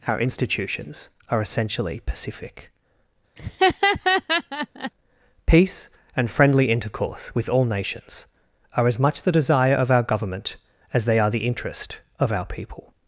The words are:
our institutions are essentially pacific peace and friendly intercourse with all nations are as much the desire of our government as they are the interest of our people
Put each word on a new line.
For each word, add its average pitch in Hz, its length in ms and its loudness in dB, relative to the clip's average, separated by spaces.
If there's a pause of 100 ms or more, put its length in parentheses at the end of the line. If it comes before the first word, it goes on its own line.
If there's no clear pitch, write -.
our 117 120 -2
institutions - 880 -4 (200)
are 113 120 0
essentially 107 640 -4
pacific - 680 -8 (2750)
peace - 420 4 (280)
and 120 140 0
friendly 135 400 4
intercourse - 640 -4
with 113 140 -2
all 127 160 2
nations - 640 -6 (500)
are 120 100 4
as 113 120 2
much 143 240 0
the 180 100 2
desire 135 420 4
of 127 160 0
our 123 120 4
government 104 540 -4 (360)
as 113 120 2
they 113 140 4
are 107 120 4
the 110 160 -2
interest - 540 -6 (180)
of 110 140 0
our 92 140 -4
people - 460 -10 (140)